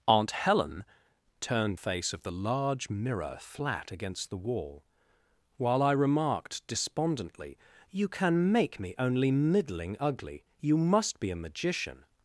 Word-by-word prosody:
Aunt 110 -1 +6
Helen - - +2 0.6
turned 110 -6 0
face 90 0 -2
of - - -10
the 90 - -7
large 125 +8 -1
mirror 115 +4 -4
flat - - -5
against 95 -2 -6
the 100 - -7
wall, 90 -10 -5 0.7
while 125 +2 +3
I 140 0 +6
remarked 145 +1 +1
despondently, 135 - -3 0.3
"you 200 +1 -1
can 180 0 +3
make 230 - +3
me 90 -2 -8
only 130 +1 +3
middling 135 - +2
ugly, 115 - -3 0.2
you 150 +1 +4
must 205 +7 +3
be 100 - -2
a 90 - -5
magician." 85 - -4
125 Hz, 135 wpm, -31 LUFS, 95-155 Hz, 0.7 s, Aunt